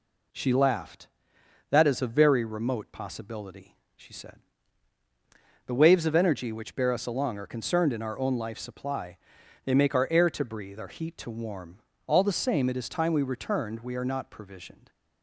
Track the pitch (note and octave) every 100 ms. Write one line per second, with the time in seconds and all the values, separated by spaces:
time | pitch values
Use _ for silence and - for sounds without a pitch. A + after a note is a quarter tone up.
0 | _ _ _ - C3 B2+ C3+ G#2+ E2 -
1 | - _ _ _ _ _ _ C#3+ D#3+ B2+
2 | B2 A#2+ D3+ C3 A2+ G#2+ A#2+ A#2+ - -
3 | G2+ - G#2 A2+ G2 F#2+ - _ _ _
4 | - - - - _ _ _ _ _ _
5 | _ _ _ - _ _ - B2 D#3 F3+
6 | D#3 D#3 F#3 C3+ A#2+ A2 A2 - B2+ A#2+
7 | - A#2+ C#3 G2+ G2+ A#2 - F3 E3 A2+
8 | A2 A2 C3+ B2 A2+ A2+ - - C#3 C3+
9 | F2+ F2+ _ - - - - C3 C#3+ C3
10 | C3 E3 F3 - B2 A2 G2 G2+ G2 -
11 | E3 - - A2+ A2+ G2 E2+ F#2 _ _
12 | - D#3 G3 F3+ - F3 B2+ B2+ - -
13 | E3 D#3+ C3 B2+ - G3 A2 A2+ A#2+ B2
14 | B2+ C3+ B2 - F#2+ F#2+ - - _ _
15 | _ _